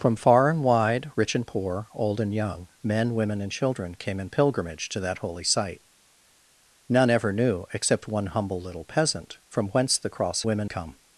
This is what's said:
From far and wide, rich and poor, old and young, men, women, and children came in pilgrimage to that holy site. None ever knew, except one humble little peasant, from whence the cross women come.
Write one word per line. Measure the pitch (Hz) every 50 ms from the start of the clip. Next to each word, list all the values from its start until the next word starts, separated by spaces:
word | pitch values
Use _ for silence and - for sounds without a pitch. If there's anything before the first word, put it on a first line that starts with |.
From | - 127 113
far | 110 - 127 120 123 135 147
and | 165 160 139
wide, | 127 120 113 107 107 117 127 131 151 -
rich | - 107 - -
and | 123 117
poor, | - - 104 95 92 90 98 107 - -
old | - 110 107 104 110
and | 110 101 104
young, | 110 107 101 87 82 90 - _ _
men, | - 110 107 110 117 120 117
women, | 113 107 104 104 101
and | 101 98
children | - - 143 131 123 - 95 87 87
came | - - - 98 95
in | 95 92
pilgrimage | - - 143 143 120 - 87 82 80 78 - -
to | - 107
that | 92 92 95 -
holy | - 92 85 87 80
site. | - - 120 104 92 - - _ _ _ _ _ _ _ _ _ _ _ _ _ _ _ _ _ _ _ _ _ -
None | 120 127 131 120
ever | 120 113 - 104
knew, | 98 107 123 127 98 87 - -
except | - 104 - - 113 - -
one | - 107 104 101
humble | 92 - 117 101 95 98 90
little | 87 92 87 82 80
peasant, | - - 156 160 151 - 85 82 _ - - _
from | _ - 123 104
whence | 95 - 131 131 131 - -
the | - -
cross | - - 104 90 87 -
women | - 113 110 104 104
come. | 101 - 95 85 80 69 _ _ _ _